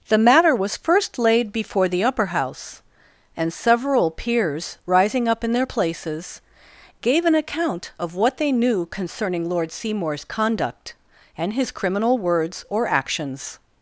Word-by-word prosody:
The 215 - +5
matter 265 +8 +7
was 195 -3 -2
first 350 -4 +1
laid 230 -2 +3
before 205 -4 0
the 180 +1 -1
upper 240 -4 +1
house; 170 -7 -5 0.6
and 165 0 -2
several 235 -3 +2
peers, 175 -6 -2
rising 200 +7 +3
up 230 0 0
in 230 0 0
their 250 +2 +2
places, 165 -6 -4 0.6
gave 310 +8 +2
an 325 -1 +5
account 310 - -2
of 175 0 -5
what 240 +7 +1
they 295 -2 0
knew 235 -8 +1
concerning 180 -2 -4
Lord 165 -2 -2
Seymour's 170 -10 -4
conduct, 220 0 -3 0.4
and 170 +6 -3
his 260 -1 -1
criminal 210 +6 0
words 175 -4 -1
or 220 +3 0
actions. 135 0 -2
215 Hz, 150 wpm, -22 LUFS, 175-240 Hz, 0.6 s, matter